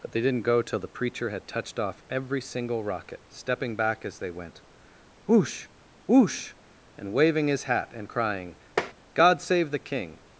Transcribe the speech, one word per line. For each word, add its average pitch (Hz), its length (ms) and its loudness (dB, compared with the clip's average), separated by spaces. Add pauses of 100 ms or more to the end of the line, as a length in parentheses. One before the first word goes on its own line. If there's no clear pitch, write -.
But - 120 -12
they 117 80 0
didn't 127 200 0
go 120 200 2
till 110 180 -4
the 90 80 -6
preacher - 420 -6
had 101 180 -8
touched - 300 -6
off 101 320 -4
every 131 320 -4
single 120 420 -4
rocket, 95 460 -6
stepping 127 460 -4
back 110 280 0
as 101 140 -8
they 92 140 -6
went 85 320 -12 (640)
whoosh! 202 400 4 (400)
whoosh! - 480 4 (420)
and 101 160 -8
waving 151 340 4
his 143 180 0
hat 117 280 0
and 107 160 -10
crying, 98 480 -4 (580)
"God 170 260 6
save 175 300 2
the 143 80 -2
King!" 90 420 -6 (200)